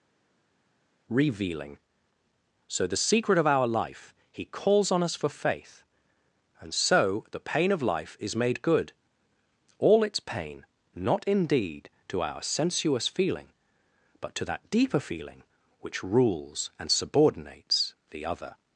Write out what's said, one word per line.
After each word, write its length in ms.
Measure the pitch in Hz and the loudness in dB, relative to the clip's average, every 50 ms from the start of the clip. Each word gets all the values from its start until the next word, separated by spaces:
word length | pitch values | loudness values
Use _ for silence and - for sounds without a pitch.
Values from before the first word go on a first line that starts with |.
| _ _ _ _ _ _ _ _ _ _ _ _ _ _ _ _ _ _ _ _ _ _ | _ _ _ _ _ _ _ _ _ _ _ _ _ _ _ _ _ _ _ _ _ _
Revealing 680 | 113 127 151 151 113 98 104 90 82 76 71 71 71 _ _ _ _ _ _ _ _ _ _ _ _ _ _ _ _ _ _ _ | 0 2 2 2 0 -2 -4 -4 -4 -6 -8 -12 -16 _ _ _ _ _ _ _ _ _ _ _ _ _ _ _ _ _ _ _
so 160 | - - 98 | -2 -2 0
the 120 | 90 98 - | 0 0 -2
secret 400 | - - 208 226 220 - 196 170 | 2 2 2 2 4 4 4 4
of 80 | 151 | 6
our 200 | 151 143 135 127 | 4 4 4 2
life, 460 | 117 113 110 90 67 69 - - - _ _ _ _ | 2 2 0 -2 -2 -8 -16 -20 -20 _ _ _ _
He 140 | _ - - | _ -12 -12
calls 480 | _ - - - 196 202 208 202 - | _ -10 -2 2 4 4 4 4 4
on 100 | 190 175 | 2 2
us 140 | 175 165 - | 2 0 -2
for 140 | - - 147 | -2 -4 -4
faith. 540 | - - - 147 98 73 - - - - _ _ _ _ _ _ _ _ _ _ _ _ _ _ _ _ | -4 -2 -2 -2 -2 -2 -8 -20 -20 -20 _ _ _ _ _ _ _ _ _ _ _ _ _ _ _ _
And 140 | 95 80 - | -14 -8 -6
so 500 | - - - 180 175 120 95 98 110 - _ | -4 2 4 4 4 4 2 0 -4 -6 _
the 100 | - - | -14 -12
pain 320 | _ - - 147 170 190 | _ -4 0 0 2 2
of 80 | 202 160 | 0 0
life 360 | 135 104 85 80 82 - - _ | 0 0 0 -2 -6 -10 -12 _
is 160 | 110 101 - | -8 -4 -2
made 240 | 110 120 123 123 - | 0 0 0 -2 -2
good, 320 | - 165 165 127 80 - _ _ _ _ _ _ _ _ _ _ _ _ _ _ _ _ _ _ | 0 2 2 2 2 -2 _ _ _ _ _ _ _ _ _ _ _ _ _ _ _ _ _ _
all 260 | 123 165 208 226 220 | 4 6 6 6 4
its 160 | - - - | 0 -4 -8
pain; 460 | _ - 117 107 82 76 73 67 - _ _ _ _ _ _ | _ -6 -6 -6 -6 -8 -10 -14 -18 _ _ _ _ _ _
not 320 | 87 92 113 165 208 - | -4 0 0 0 0 2
indeed 600 | 202 202 202 180 143 151 127 101 82 76 73 - - _ _ _ - | 0 2 2 2 2 2 0 0 -2 -8 -12 -16 -20 _ _ _ -6
to 120 | - 92 | -4 -2
our 220 | 82 76 67 71 | -2 -4 -6 -8
sensuous 680 | - - - - 147 175 175 - - 160 139 117 - - | -6 -6 -2 -2 -2 -2 -2 -2 0 0 0 0 -2 -4
feeling, 440 | _ - 196 170 104 78 69 - _ _ _ _ _ _ _ _ _ _ _ _ _ _ | _ 0 0 0 -2 -4 -8 -16 _ _ _ _ _ _ _ _ _ _ _ _ _ _
but 140 | - - _ | -12 -10 _
to 100 | - - | -8 -6
that 260 | 87 82 - _ _ | -6 -6 -8 _ _
deeper 300 | - 226 262 262 - 147 | 2 2 2 2 2 -2
feeling 440 | - - 85 80 76 71 65 65 - _ _ _ _ _ _ _ | -2 -2 -10 -8 -10 -12 -16 -20 -20 _ _ _ _ _ _ _
which 240 | - 85 - - - | -14 -10 -10 -8 -4
rules 680 | 92 101 127 127 113 90 76 71 71 76 - - - _ | 2 4 4 4 4 2 -2 -6 -10 -10 -10 -10 -10 _
and 140 | - 85 78 | -12 -4 -2
subordinates 1040 | - - - - - 139 156 131 - 85 76 73 71 71 _ _ - - - - - _ _ _ | -2 -2 -2 2 4 6 6 6 4 0 -14 -14 -18 -20 _ _ 0 0 0 -4 -8 _ _ _
the 140 | - 78 73 | -12 -8 -6
other. 320 | 82 85 76 78 65 - _ _ _ _ | -6 -6 -6 -8 -14 -14 _ _ _ _